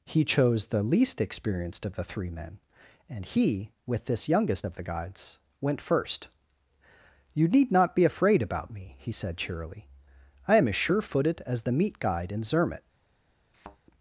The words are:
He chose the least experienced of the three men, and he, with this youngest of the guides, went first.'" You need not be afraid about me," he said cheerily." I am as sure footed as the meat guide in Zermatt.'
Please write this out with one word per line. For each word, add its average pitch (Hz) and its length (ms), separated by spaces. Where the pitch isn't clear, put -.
He 156 200
chose 120 420
the 104 160
least 175 380
experienced 90 640
of 98 100
the 107 80
three 92 260
men, 82 300
and 104 160
he, 120 460
with 120 200
this - 240
youngest 156 380
of 90 100
the 90 80
guides, 85 560
went 139 220
first.'" - 460
You 156 140
need 254 240
not 180 240
be 175 80
afraid 175 380
about 101 280
me," 98 280
he 113 160
said 90 240
cheerily." 82 500
I 214 80
am 165 100
as 98 80
sure 202 260
footed 147 420
as 123 200
the 123 80
meat 165 300
guide 92 320
in 110 100
Zermatt.' 131 400